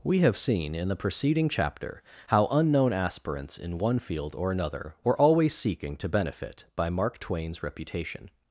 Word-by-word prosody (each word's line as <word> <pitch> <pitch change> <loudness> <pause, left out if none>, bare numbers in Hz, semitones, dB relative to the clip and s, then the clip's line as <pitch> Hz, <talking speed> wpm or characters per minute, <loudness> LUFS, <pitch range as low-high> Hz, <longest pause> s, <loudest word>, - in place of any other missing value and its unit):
We 185 +1 +3
have 170 - +6
seen 85 - +1
in 85 +3 -3
the 100 - -1
preceding 140 - +1
chapter 75 - -3 0.3
how 105 0 +5
unknown 140 -4 +4
aspirants 85 -5 -4
in 85 0 -7
one 115 +5 +2
field 75 -9 -6
or 95 +1 -1
another 75 -3 -5
were 125 +1 +2
always 155 +1 +6
seeking 75 -9 -3
to - - -5
benefit - - -3
by 85 0 -1
Mark 110 +7 -1
Twain's 80 -2 -6
reputation. - - -7
95 Hz, 170 wpm, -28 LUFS, 80-135 Hz, 0.3 s, have